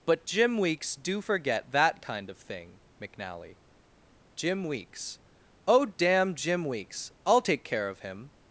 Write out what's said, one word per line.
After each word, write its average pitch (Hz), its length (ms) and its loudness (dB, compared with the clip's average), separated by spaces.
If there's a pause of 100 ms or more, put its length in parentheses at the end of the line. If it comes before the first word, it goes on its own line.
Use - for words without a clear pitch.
"But 165 220 0
Jim 233 320 2
Weeks 165 380 -2
do 185 260 -4
forget 135 520 -2
that 143 300 2
kind 101 280 -8
of 92 80 -16
thing, 90 420 -14 (200)
McNally 92 560 -12 (800)
Jim 185 280 -2
Weeks" - 540 -8 (480)
"Oh, 254 200 8
damn 190 480 2
Jim 170 300 -2
Weeks! 120 460 -6 (160)
I'll 240 160 6
take 170 240 0
care 104 240 0
of 95 120 -8
him." 101 320 -12 (180)